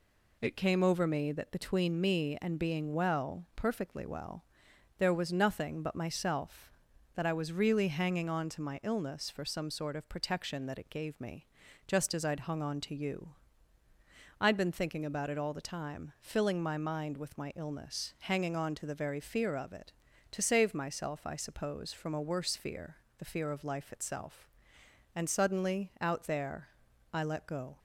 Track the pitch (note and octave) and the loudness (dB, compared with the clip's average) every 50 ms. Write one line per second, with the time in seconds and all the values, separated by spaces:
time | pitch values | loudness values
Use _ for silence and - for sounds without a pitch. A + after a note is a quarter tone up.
0 | _ _ _ _ _ _ _ _ A3+ - - - F#3+ F#3+ F#3 F#3 F#3 F#3 F3+ F3 | _ _ _ _ _ _ _ _ -2 -2 -2 2 4 4 6 8 8 6 6 6
1 | F3 D#3+ D3+ D3 D3 D3 D3+ D3+ - _ - F#3 - - - F#3 F3+ E3+ E3 E3 | 4 4 4 2 2 0 0 -2 -4 _ -6 -6 -2 2 2 4 4 4 4 4
2 | F#3 G3 F#3+ E3+ D3+ C#3+ D3 - - F3+ E3 D3+ E3 E3 D#3+ D#3 D3+ D3+ D3+ E3 | 4 4 4 4 2 0 -2 -2 -2 -2 0 0 2 0 0 0 0 0 2 2
3 | F3+ F#3 E3 D3 B2+ D3 - - F3 _ _ - - A3+ A#3+ - F#3 - - - | 4 4 4 2 0 -2 -4 -8 -10 _ _ -2 0 0 0 0 -6 -6 -6 -8
4 | - - - D#2 D2+ - - E3 _ _ _ _ - - - - _ _ _ - | -6 -6 -6 -6 -6 -8 -10 -12 _ _ _ _ -20 -20 -20 -20 _ _ _ 4
5 | F#3+ F#3 F3 E3 F3 E3 F3 F3+ G3+ G#3 F#3+ - D#3 D3 D#3+ D#3+ D#3 D#3+ - F#3 | 4 4 6 4 2 0 4 4 4 4 4 0 -4 -4 -4 -4 -4 -4 -2 -2
6 | E3 E3 - - - F#3 D#3 C3+ - - - - - - - _ _ _ _ - | -4 -2 -2 0 0 0 0 0 -2 -6 -12 -20 -20 -20 -20 _ _ _ _ -20
7 | - _ _ - E3 E3 E3 D#3+ D#3+ D#3 E3 F3+ G#3+ A3 A3 G#3+ G3 F#3 D3 D#3 | -20 _ _ 0 0 2 2 0 0 -2 2 4 6 6 6 6 4 4 2 2
8 | F3+ F3+ F3+ F3 E3+ E3 D#3+ D#3+ D#3+ D#3+ - - D3+ C#3+ C#3 C3+ - G#3 A3+ G#3+ | 2 2 4 2 2 2 0 0 0 -2 -2 -2 -4 -4 -4 -2 -2 0 0 0
9 | D#3+ C3+ D3 D3 - - - - D3+ - - E3 D#3 D#3 - - D#3 D3 C#3+ D#3 | 0 -2 -4 -6 -8 -8 -6 -6 -6 -4 -4 -4 -4 -4 -4 -4 -4 -4 -4 -4
10 | - _ - E3+ - - F#3 F3+ - - - C#3 C3+ C3 C3+ - - - - D3+ | -8 _ -6 -6 -2 -2 -2 -2 -2 -4 -4 -4 -4 -4 -6 -6 -10 -8 -6 -4
11 | D#3 D#3 C#3+ _ A#2+ A#2 E2 D3 - _ _ - - - - - _ - F#3+ F#3+ | -4 -4 -4 _ -8 -8 -8 -12 -14 _ _ -20 -20 -20 -20 -20 _ 2 2 2
12 | F3+ - - E3 D#3+ D3+ D3 C#3+ C3+ - D#3+ D#3 D3+ D3 C#3+ C#3+ C#3+ - D3+ C#3+ | 2 2 0 0 2 0 0 0 -2 -2 -2 0 0 -2 -2 -4 -4 -6 -6 -4
13 | D3 C#3+ C#3 - - E3 C#3+ - - _ _ _ - _ _ _ _ _ - _ | -2 -2 -4 -4 -8 -14 -18 -20 -20 _ _ _ -20 _ _ _ _ _ -20 _
14 | _ _ - - - - - _ G3+ G#3+ A3 G3 F#3+ F3 E3 - F#3 D#3+ - D#3 | _ _ -20 -20 -20 -20 -4 _ 4 4 6 6 4 2 2 2 0 0 0 -2
15 | D#3 D3 C#3+ D3 C#3+ C#3+ D3 D3+ D3 D3 D3+ D3+ - - F3+ E3+ D#3 D3 D3 - | -2 -2 0 0 0 0 0 0 0 -2 -2 -4 -8 -8 -6 -6 -6 -6 -6 -8
16 | D#3+ D3+ - _ - - - A3 G#3 G3+ F#3 F3 E3 D#3+ D3+ D3+ D3+ D#3 D#3+ D#3 | -10 -12 -14 _ -18 0 2 2 4 4 2 2 0 0 0 0 -2 -2 -2 -2
17 | D3+ D3+ C#3+ C#3+ D3+ D3 - - C#3+ C#3+ - - D#3 D3+ D3 D3 - C#3 - - | -2 -4 -4 -6 -8 -8 -8 -8 -8 -8 -6 -6 -6 -6 -6 -6 -8 -8 -6 -6
18 | - - - _ - - F#3+ F#3+ F3+ E3+ E3+ E3 D#3+ D#3 D3+ - - D3+ D3 - | -6 -8 -10 _ -2 0 0 2 2 0 0 0 0 -2 -2 -4 -4 -6 -4 -2
19 | D3+ C#3+ C#3+ D3 - - - A3+ A3+ G3+ D3 C3 C3+ E3+ F#2+ - - - _ _ | -2 -2 -2 -4 -6 -2 -2 0 0 0 0 -2 -4 -6 -10 -14 -14 -16 _ _
20 | _ - - - _ - - - - - A#3+ A3+ A3+ G3+ - D3 C3+ C#3 - - | _ -20 -20 -20 _ -14 -4 -2 2 4 6 6 6 6 4 -2 -4 -4 -4 -4
21 | - C3+ D3+ - - D3+ D3+ D3+ - - - - D#3 D3 C#3+ C#3+ - - - - | -4 -4 -4 -4 -8 -8 -6 -6 -8 -8 -6 -6 -6 -4 -4 -6 -8 -10 -12 -8
22 | - E3 D#3 D3+ D3+ D3+ F3 F3+ E3+ - - - - - - - - - D#3 - | -6 -4 -2 -2 -2 -2 -2 -2 0 -2 -4 -4 -6 -8 -6 -6 -10 -12 -14 -20
23 | _ _ _ _ - - - E3+ D#3 D3 D3 C#3+ - D3 C#3 C#3 - - - _ | _ _ _ _ -14 -6 -4 -2 -2 -2 -2 -4 -4 -4 -4 -4 -6 -10 -10 _
24 | - - C#3+ - - - - - - - _ - _ - - - - - - - | -6 -6 -6 -6 -6 -10 -14 -18 -20 -20 _ -20 _ -20 -20 -20 -20 -20 -20 -20
25 | - _ _ E3+ E3+ D#3+ - - G3 G3 F#3+ F#3+ F#3 F#3 F#3 G3 G3+ F#3 _ - | -20 _ _ -4 -2 0 2 4 4 4 4 2 2 2 0 0 -4 -6 _ -2
26 | - E3+ E3+ - - - D#3 C#3+ C#3+ C3+ D3+ D#3 C#3+ - _ _ - _ _ _ | 0 0 0 0 0 -2 -2 0 0 -4 -6 -8 -10 -16 _ _ -20 _ _ _
27 | _ _ - D#3+ D#3 D#3 D#3 D#3 - - D#3+ C#3 B2+ C3+ C#3 - | _ _ -2 -2 0 0 -2 -4 -4 -6 -6 -6 -6 -8 -12 -16